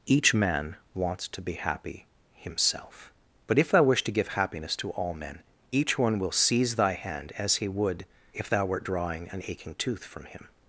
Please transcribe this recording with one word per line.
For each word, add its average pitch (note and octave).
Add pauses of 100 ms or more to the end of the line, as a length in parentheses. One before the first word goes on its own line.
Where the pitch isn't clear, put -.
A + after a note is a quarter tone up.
"Each C#3+
man E2+ (180)
wants F2+
to -
be F2+
happy - (260)
himself; - (320)
but A2+
if E3
thou F3+
wish C3
to A#2
give G#2
happiness E2
to G2+
all F2
men, D2+ (280)
each C#3+
one A2
will F#2
seize A#2+
thy G2
hand D2+
as G2+
he G#2+
would F#2+ (260)
if -
thou G2+
wert F#2+
drawing F2
an F#2+
aching E2+
tooth -
from -
him. - (200)